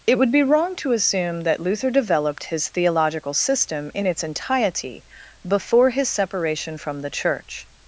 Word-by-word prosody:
It 255 - +5
would 260 -1 +3
be 290 - +5
wrong 305 +6 +2
to 270 -7 -1
assume 180 -6 +1
that 165 -2 0
Luther 205 +9 -1
developed 170 - 0
his 160 -2 -2
theological 160 -4 0
system 155 - +1
in 200 -1 -3
its 175 -2 -1
entirety 195 - -2 0.4
before 200 +7 +4
his 270 +1 -1
separation 165 -7 -2
from 145 -2 -8
the 145 0 -7
Church. - - -4
180 Hz, 160 wpm, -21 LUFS, 155-250 Hz, 0.4 s, It